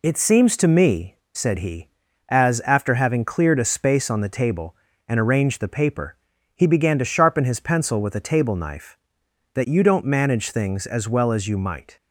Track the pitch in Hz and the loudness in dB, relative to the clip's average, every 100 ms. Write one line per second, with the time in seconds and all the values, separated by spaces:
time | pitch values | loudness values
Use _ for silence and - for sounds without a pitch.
0 | 160 156 - 226 247 - 175 165 180 87 | -2 -2 2 4 4 4 4 6 4 2
1 | 90 _ _ - 123 92 92 82 - _ | -6 _ _ -6 -4 -4 -6 -10 -14 _
2 | _ _ _ 131 127 120 - 139 - 123 | _ _ _ 2 4 2 0 0 2 0
3 | 131 120 113 - 165 147 113 - 135 139 | 0 -2 -4 0 2 2 0 -2 0 0
4 | - 110 101 - 120 87 82 _ _ _ | 0 -4 -4 -2 -4 -4 -10 _ _ _
5 | - 113 110 135 139 - 101 - 147 - | -4 0 2 2 0 -2 -6 -2 -2 -2
6 | 73 _ _ _ _ _ 170 160 160 147 | -12 _ _ _ _ _ 2 2 2 0
7 | 123 - 165 156 127 120 - 170 - 107 | -2 2 2 2 -2 -4 -2 -2 -2 -2
8 | 101 104 - 160 127 92 76 73 - _ | -4 -6 -2 -2 0 -2 -6 -10 -18 _
9 | _ _ _ _ _ - 127 170 196 190 | _ _ _ _ _ -6 -2 2 2 2
10 | 139 139 139 117 - 117 101 98 - 120 | 0 0 0 -2 -2 -6 -4 -4 -6 -6
11 | 107 123 120 110 98 101 95 73 - _ | -4 -2 0 -2 -2 -4 -4 -8 -14 _
12 | _ | _